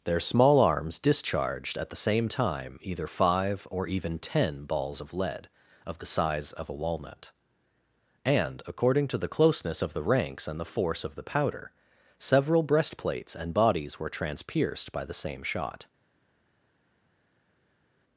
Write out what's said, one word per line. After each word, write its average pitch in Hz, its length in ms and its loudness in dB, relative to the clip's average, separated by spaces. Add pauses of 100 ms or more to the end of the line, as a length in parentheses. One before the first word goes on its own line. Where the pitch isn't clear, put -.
Their 85 160 2
small 135 400 6
arms 80 380 4
discharged 65 800 0
at - 140 -6
the - 40 -8
same 113 320 0
time 67 540 -2
either 82 240 -4
five, 95 680 2
or 92 180 -2
even 85 320 -2
ten, 76 460 -2
balls 71 360 -4
of 76 160 -10
lead, 87 340 -4 (380)
of 82 120 -8
the - 80 -10
size 76 460 0
of 78 160 -8
a 71 60 -6
walnut; 76 560 -6 (920)
and, 107 440 0
according 131 400 2
to 123 100 -4
the 90 120 -2
closeness 151 520 2
of 82 140 -2
the 78 80 -2
ranks 87 440 0
and 78 140 -6
the 85 100 -6
force 87 320 -2
of 76 120 -8
the 73 80 -12
powder, - 480 -4 (480)
several 143 420 4
breastplates 139 760 0
and 82 200 -4
bodies 90 440 4
were 78 120 -4
transpierced 76 840 -4
by 69 100 -4
the 71 120 -8
same 67 280 -6
shot. - 440 -6 (2250)